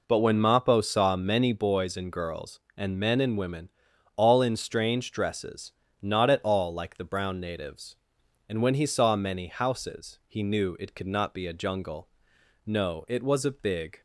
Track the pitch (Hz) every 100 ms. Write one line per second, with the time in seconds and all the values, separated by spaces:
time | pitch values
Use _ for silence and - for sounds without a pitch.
0 | _ 113 113 107 110 123 - 117 101 110
1 | 95 92 92 113 127 107 104 98 92 92
2 | 90 87 82 78 - - _ - 98 95
3 | 107 123 131 107 92 85 87 _ _ _
4 | _ - 110 127 123 110 - 113 113 120
5 | - - 90 - - - - _ _ _
6 | 101 107 123 139 107 101 87 85 85 -
7 | 90 98 98 92 90 85 73 - - -
8 | _ _ _ _ - 107 120 139 147 -
9 | 117 104 98 92 90 - 123 127 - -
10 | - - _ 110 101 107 95 85 95 -
11 | 92 101 104 92 90 82 98 95 90 78
12 | - _ _ _ _ _ - 107 92 82
13 | - 120 131 143 139 131 104 87 80 -